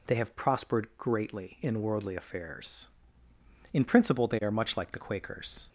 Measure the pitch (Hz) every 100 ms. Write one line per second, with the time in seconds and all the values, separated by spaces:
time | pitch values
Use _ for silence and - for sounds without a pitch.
0 | - 117 110 - - 131 - 117 107 -
1 | 127 113 107 107 92 - 131 110 107 107
2 | 98 90 - 90 82 - - - - -
3 | - - - - - - - 147 127 247
4 | 233 131 117 110 104 107 113 - 90 -
5 | - 98 - - - - -